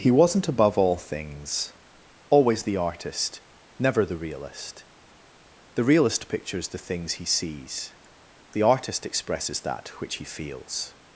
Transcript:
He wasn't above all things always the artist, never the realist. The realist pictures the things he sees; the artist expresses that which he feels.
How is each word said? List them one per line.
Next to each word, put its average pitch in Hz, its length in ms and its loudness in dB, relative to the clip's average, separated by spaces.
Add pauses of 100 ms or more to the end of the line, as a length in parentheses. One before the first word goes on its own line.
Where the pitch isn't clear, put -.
He 131 80 6
wasn't 170 380 6
above 110 320 4
all 90 180 4
things 73 760 -8 (560)
always 120 320 6
the 104 120 0
artist, - 680 -4 (360)
never 123 260 2
the 87 140 -2
realist. 73 680 -12 (920)
The 123 80 0
realist 135 440 4
pictures - 420 -6
the 90 100 -10
things 85 340 -6
he 87 120 -8
sees; - 680 -6 (600)
the 107 100 2
artist 127 420 2
expresses - 560 -6
that - 280 -8 (120)
which - 140 -8
he - 80 -14
feels. - 720 -10 (200)